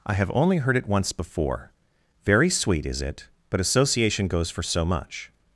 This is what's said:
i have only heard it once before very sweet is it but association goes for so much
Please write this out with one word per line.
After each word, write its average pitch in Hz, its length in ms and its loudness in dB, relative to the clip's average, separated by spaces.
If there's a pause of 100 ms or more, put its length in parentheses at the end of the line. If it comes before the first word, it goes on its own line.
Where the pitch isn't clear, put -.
i 107 80 -2
have 95 200 0
only 175 240 2
heard 131 200 0
it 127 100 -2
once 101 240 0
before 73 600 -6 (540)
very 113 240 6
sweet 85 360 0
is 67 160 -6
it 69 260 -8 (220)
but 98 100 -2
association 110 680 2
goes 85 220 0
for - 140 -8
so 82 220 -2
much - 460 -4 (240)